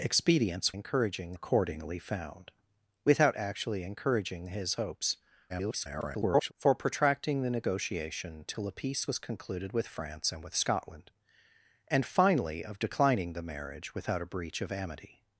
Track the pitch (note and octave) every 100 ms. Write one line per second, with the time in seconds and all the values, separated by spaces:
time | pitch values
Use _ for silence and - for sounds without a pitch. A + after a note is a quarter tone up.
0 | - - - E3 G#2 F2 - G2+ - C3+
1 | A2 - F2 F2+ - A#2+ F2 D#2 D#2 F2
2 | - G2 D#2 F2+ - _ _ _ _ _
3 | C#3 C#3+ D3 B2 G2+ - - G2+ F2+ G2+
4 | C3+ A#2 F#2+ F2 F2+ G2+ F2+ - G2+ -
5 | - - _ _ _ F2+ G2+ - - D#2
6 | D2+ G#2 F#2+ A2 - - D3 C3 - -
7 | D3 C#3 - C#3 B2+ A#2+ A2 F#2+ - F#2
8 | D#2 - F2 D#2 D2+ - G2+ - C3+ C3+
9 | - - - A2 - F#2 F#2+ A2+ - -
10 | D2+ D#2 - E2+ D#2+ - - G#2 - D#2+
11 | - _ _ _ _ _ _ _ _ C#3
12 | C3+ - F#3+ D#3 E2 D#2+ E2+ G#2 G#2+ -
13 | C#3 A#2+ F2 E2+ E2 D2 C#2+ C#2+ - G2
14 | G2+ F#2 E2+ F#2+ E2 - F#2+ G2 F#2 D2+
15 | - _ _